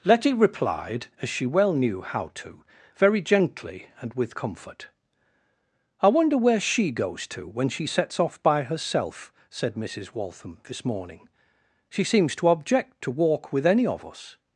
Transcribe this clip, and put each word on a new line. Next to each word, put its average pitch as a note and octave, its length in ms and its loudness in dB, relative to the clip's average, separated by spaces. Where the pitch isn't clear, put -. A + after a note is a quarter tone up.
Letty A#3 300 4
replied, A2 720 0
as B2+ 80 -6
she - 160 -4
well F3+ 280 2
knew A#2 280 0
how F#2 320 -6
to, - 300 -16
very G3+ 260 4
gently D3+ 680 0
and A#2 160 -10
with B2 200 -2
comfort. - 540 -10
'I F#3+ 80 6
wonder D4+ 300 4
where A#3 240 4
she F#3 300 0
goes G2+ 360 -4
to - 180 -12
when B2 220 -2
she D3 180 -4
sets - 360 -2
off E3+ 240 -2
by D3 220 4
herself,' B2 680 -4
said A2+ 260 -4
Missus G#2+ 380 -8
Waltham F2+ 520 -10
this - 200 -14
morning. F#2 420 -8
'She - 160 -2
seems F#3 300 4
to E3+ 140 2
object E3+ 520 0
to C3+ 100 -6
walk D#3 400 0
with C#3 140 0
any G#3+ 220 4
of F2 180 -4
us. - 320 -18